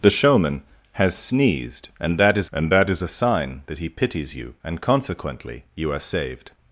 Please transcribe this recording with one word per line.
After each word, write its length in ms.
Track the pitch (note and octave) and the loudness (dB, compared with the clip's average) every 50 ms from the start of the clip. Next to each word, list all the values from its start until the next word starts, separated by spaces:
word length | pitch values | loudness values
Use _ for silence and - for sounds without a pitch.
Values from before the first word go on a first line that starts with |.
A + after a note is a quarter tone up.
The 80 | - G2+ | 6 4
showman 540 | - - - C#3+ C#3 A2 E2 D2 C#2+ C2+ - _ - _ _ _ _ | 4 6 4 6 6 6 4 2 -2 -6 -10 _ -20 _ _ _ _
has 240 | - G2 F#2 F2 | 0 0 0 2
sneezed, 720 | - - - B2+ C3 C#3 A#2+ D#2+ C2 A#1+ B1 - - - - _ _ | 0 -2 0 2 4 4 2 2 0 -6 -10 -12 -14 -16 -16 _ _
and 200 | - E2 E2+ E2+ | -4 -2 2 4
that 180 | G2+ G#2 G#2 | 4 4 4
is 120 | G#2 F#2 - | 2 -2 -2
and 220 | - - D#2+ D#2+ | -2 -2 0 2
that 200 | F#2 F#2+ G2 G2 | 4 4 4 2
is 120 | F#2 E2 | 0 -2
a 60 | F2+ | -2
sign 560 | E2+ - - A#2+ A#2+ A2+ F2 C#2+ C2 C2 C2 C2+ | -2 0 0 0 0 0 0 -2 -6 -8 -12 -12
that 120 | - D#2 D2 | -12 -10 -8
he 100 | E2 D#2+ | -8 -10
pities 460 | - - C3 - - E2+ D2 C2+ - | -2 -2 -2 -2 0 -4 -6 -6 -8
you, 200 | B1+ A#1+ A#1+ - _ - | -10 -12 -12 -14 _ -8
and 180 | D#2+ E2+ E2 | -8 -8 -4
consequently 840 | - - C3 C#3 B2+ - F2 - - D2+ B1+ B1 - A#1+ A#1 B1 - _ _ | 0 0 0 2 0 -4 -8 -6 -6 -10 -10 -8 -12 -14 -14 -14 -16 _ _
you 160 | - D#2 D2+ | -4 -4 -2
are 80 | C#2+ C#2+ | -2 -2
saved." 540 | - - - F2 C#2+ B1+ B1+ - _ - _ _ _ _ | -4 -4 -2 -2 -4 -4 -8 -12 _ -20 _ _ _ _